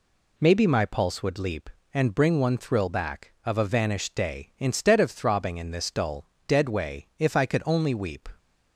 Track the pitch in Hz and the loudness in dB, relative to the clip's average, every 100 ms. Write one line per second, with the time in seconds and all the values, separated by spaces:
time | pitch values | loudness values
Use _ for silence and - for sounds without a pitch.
0 | _ _ _ _ 156 196 214 120 104 - | _ _ _ _ 4 6 6 4 2 0
1 | 90 - 95 90 95 78 - - _ 139 | -2 0 -4 -2 -4 -4 -10 -20 _ 0
2 | 127 98 151 165 127 123 - 117 92 95 | 0 2 2 4 0 -2 0 0 0 -2
3 | 80 69 - _ - 107 104 117 110 101 | -4 -8 -16 _ -4 -2 0 0 0 -2
4 | - - 85 69 - _ 135 - - 220 | -4 -4 -4 -6 -14 _ -4 0 4 4
5 | 160 - 123 101 95 85 85 85 - 110 | 2 0 0 0 -2 -8 -8 -6 -4 -4
6 | 85 71 - _ - 139 135 104 76 71 | -4 -6 -12 _ 0 0 2 -2 -4 -10
7 | - _ 156 156 135 131 - 165 156 117 | -16 _ -2 0 0 -2 0 0 0 -2
8 | 92 73 - - _ _ _ | -6 -8 -16 -20 _ _ _